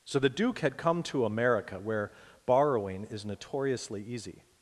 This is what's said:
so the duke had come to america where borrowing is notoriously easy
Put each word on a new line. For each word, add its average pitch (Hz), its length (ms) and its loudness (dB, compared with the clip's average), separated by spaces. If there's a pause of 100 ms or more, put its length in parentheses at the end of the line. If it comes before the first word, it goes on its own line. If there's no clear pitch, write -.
so - 160 0
the 135 100 4
duke 202 300 0
had 147 180 0
come 170 260 0
to 131 220 0
america 107 540 2
where 104 360 -4 (340)
borrowing 117 580 2
is 107 220 -10
notoriously 117 760 -4
easy 104 420 -10 (180)